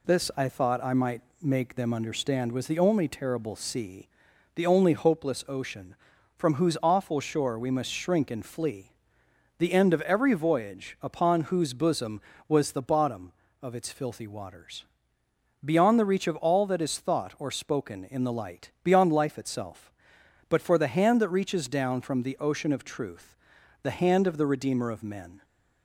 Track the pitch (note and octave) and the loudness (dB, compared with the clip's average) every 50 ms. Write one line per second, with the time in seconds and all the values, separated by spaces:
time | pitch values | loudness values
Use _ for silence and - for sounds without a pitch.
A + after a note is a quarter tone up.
0 | _ - F3+ F3 - - - D3+ C3+ B2+ - - C#3 A#2+ B2 A#2+ B2 C3 B2+ B2+ | _ 2 2 2 2 -4 -4 -2 -4 -4 -2 -2 0 0 0 -2 -2 0 0 0
1 | B2+ B2 A#2+ A#2 _ _ _ _ F3 C#3+ C3 C3 B2 - - - A#2+ A#2 A#2 A2+ | 0 0 -4 -8 _ _ _ _ -2 0 0 0 -2 -4 -6 -4 -4 -2 -2 -2
2 | A2+ A2+ A2 - - - C#3 B2+ B2 A#2 A#2 C3 B2+ - D#3+ E3 F3 G3 A3 G#3+ | -4 -6 -6 -6 -4 -2 -2 -2 -2 -4 -4 -6 -4 -4 0 2 4 4 4 2
3 | E3 C#3 - - C#3 B2+ B2 A#2 A2 A2+ G2 - - - - C3 A2 F#2 F#2+ G2 | 0 -2 -4 -6 -4 -4 -4 -4 -4 -8 -10 -8 -10 -8 -6 -6 -8 -8 -12 -18
4 | - _ _ _ _ _ _ _ _ _ _ - E3+ F3 F3+ F#3+ F#3+ F3 D3 - | -20 _ _ _ _ _ _ _ _ _ _ -2 2 4 4 6 6 4 4 4
5 | - E3 D#3+ D#3+ - C#3 B2 - - - C#3 C3+ B2+ - - G#2+ F#2 F2+ G2+ _ | 4 2 2 2 -2 -6 -6 -6 -8 -10 -8 -8 -8 -8 -12 -14 -16 -20 -20 _
6 | _ _ _ _ _ _ _ _ - E3 D3+ B2+ F3+ E3+ D3+ - - E3 F3+ G3 | _ _ _ _ _ _ _ _ 2 2 2 4 2 2 2 2 2 2 2 2
7 | - - D#3+ C#3 - - - D#3+ C#3 B2+ A2+ A2+ A#2+ C3 C3 C3 A#2+ - - - | 0 -2 -4 -4 -4 -2 -2 -2 -2 -2 -2 -4 -2 -2 -2 -2 -2 -4 -6 -6
8 | - - F3+ E3 C3 - B2 A2 - - - - D#3+ D3+ G#2 F#2+ F#2+ _ _ _ | -2 0 2 2 2 0 -4 -8 -8 -10 -6 -4 -4 -4 -4 -6 -16 _ _ _
9 | _ _ _ _ _ _ _ _ _ _ _ _ E3 F3 F3+ F#3 G3 F#3+ E3 D3 | _ _ _ _ _ _ _ _ _ _ _ _ -2 2 4 6 6 6 4 2
10 | D#3 D#3 F#3 G#3+ C4+ C#4 A#3 D#3+ D3+ E3 D#3 B2 G#2+ G2+ F#2+ G2 - - - _ | 2 0 0 2 4 2 2 2 2 2 2 2 0 -6 -12 -14 -16 -18 -16 _
11 | - - - - F3 E3+ F3 E3+ D3 - F#3 F3+ E3+ C3+ B2 A#2+ D#3 E3 D3 - | -12 -12 -2 2 2 4 4 2 0 -2 0 0 0 -2 -2 0 0 0 0 0
12 | B2 A2 G#2+ G2+ _ - - - _ _ D#3 D3+ C#3 - - D3 B2 - D#3 D3+ | -4 -8 -10 -12 _ -20 -20 -20 _ _ 2 2 2 2 -4 -8 -2 0 2 2
13 | D#3 C#3+ A2+ F#2 F2+ F2 _ _ _ _ _ _ - B2+ A#2 A#2+ - - - - | 2 0 -2 -8 -14 -18 _ _ _ _ _ _ -14 -12 -12 -10 -12 -12 -10 -8
14 | C#3 B2 A2 - A#2 G#2 G2+ G#2+ G2 F#2 F#2 E2+ E2+ - - - - _ _ _ | -10 -10 -8 -10 -14 -14 -12 -12 -12 -14 -14 -18 -20 -18 -18 -20 -20 _ _ _
15 | _ _ _ _ _ _ _ _ _ _ _ _ - C#3 D#3+ E3 F3 G#3 A#3 A#3 | _ _ _ _ _ _ _ _ _ _ _ _ -4 2 4 6 6 6 6 4
16 | G#3+ G3 G3 F#3 - F3+ D#3 D#3 D#3+ E3 F3 G3 G#3 F#3+ F#3 E3+ D#3+ C#3 - - | 4 2 0 0 0 -4 -4 0 0 2 2 2 2 0 0 -2 -2 -4 -4 -6
17 | _ - E3+ B2+ G2 F2+ - _ A#2+ B2+ - - - - D3+ C#3+ - - A2 F#2+ | _ -2 -2 -2 -2 -8 -12 _ -10 -8 -8 -8 -4 -2 -4 -4 -2 -6 -14 -14
18 | F#2+ - C3+ C3 B2+ B2 A#2 A#2 G#2+ F#2 F2 _ - - _ _ _ F3 F#3 F#3 | -12 -10 -8 -6 -4 -4 -4 -6 -8 -10 -14 _ -20 -20 _ _ _ 4 6 6
19 | F#3+ F3 D3+ D3+ D3+ D3+ - - G2+ - - B2+ G#2 E2+ - - - _ _ _ | 6 6 4 2 2 0 -4 -10 -12 -10 -8 -8 -8 -10 -12 -20 -20 _ _ _
20 | _ _ _ _ _ _ _ _ _ _ E3 D#3+ - - F3 D#3+ D#3 B2+ G#2+ F3 | _ _ _ _ _ _ _ _ _ _ -2 -2 2 2 4 4 4 0 2 2
21 | G3 A3+ A#3+ A#3 A3 F3 F3+ F#3+ G3 - - F3+ C#3 B2+ - C#3 C3 B2+ B2+ B2+ | 4 4 4 4 2 2 0 -2 -2 -2 -4 -4 -4 -2 -2 -2 0 0 -2 -4
22 | - - C#3 B2+ A#2+ C3+ C3 - D3 D3 D3 - - D#3 C#3+ A#2+ - - - - | -4 -2 -4 -2 -2 -4 -6 -4 -2 -2 -2 -2 0 -2 -2 -2 -4 -12 -10 -10
23 | B2 F#2+ E2+ - - - _ _ _ _ _ _ _ _ _ _ - C3+ - - | -8 -10 -10 -14 -20 -20 _ _ _ _ _ _ _ _ _ _ -6 -6 -2 2
24 | F3 F3+ F3+ F#3+ G3 F#3 D#3+ D3 D#3 C#3 C#3 B2+ C3+ C3+ C3 B2 A#2+ A#2 A2 G#2 | 2 4 4 4 4 2 2 0 0 0 0 0 0 0 0 0 -2 -4 -6 -8
25 | A2 G#2 G2+ G2+ F2+ F2 F2+ G2 _ _ _ _ _ _ _ _ | -10 -12 -12 -12 -14 -16 -20 -20 _ _ _ _ _ _ _ _